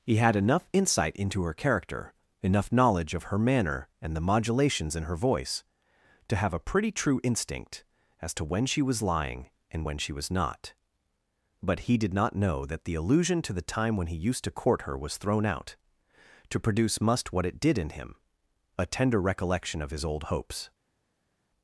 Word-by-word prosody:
He 115 - +2
had 115 0 +6
enough 105 - +3
insight 190 0 +4
into 100 -1 -2
her 85 -2 -3
character, - - -1 0.3
enough 95 0 +2
knowledge 115 -10 +4
of 85 - -5
her 95 +3 -2
manner 110 - +2
and 80 0 -6
the 80 +2 -3
modulations 115 - +2
in 80 - -4
her 90 +3 -4
voice, 80 - 0 0.6
to - - 0
have - - 0
a - - -5
pretty 210 +3 +1
true 145 -9 +1
instinct 120 -4 -3 0.4
as - - -5
to - - -3
when 105 - 0
she 135 +3 +2
was 130 -5 +1
lying 75 -9 -2 0.2
and 80 -1 -6
when 75 -1 -5
she 75 +1 -3
was 70 +4 -5
not; 90 -1 -3 0.9
but - - -1
he 120 - +3
did 110 -4 -1
not 100 +4 +2
know 95 -8 0
that 80 +2 -8
the 85 - -3
allusion 165 - +3
to 145 - -5
the 90 -4 -4
time 110 +5 -1
when 90 -3 -2
he 85 - -6
used 115 +11 -2
to - - -3
court - - +1
her 70 -2 -6
was 75 +2 -6
thrown 105 +2 0
out 105 - -3 0.7
to - - -2
produce 115 -1 +2
must 115 0 +2
what 90 0 0
it 90 - -5
did 160 +2 +4
in 75 - -2
him, - - -13 0.6
a - - 0
tender 130 -5 +2
recollection 90 -3 -1
of 75 - -7
his 80 +1 -5
old 75 -1 -4
hopes. - - -5
100 Hz, 195 wpm, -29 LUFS, 80-120 Hz, 0.9 s, had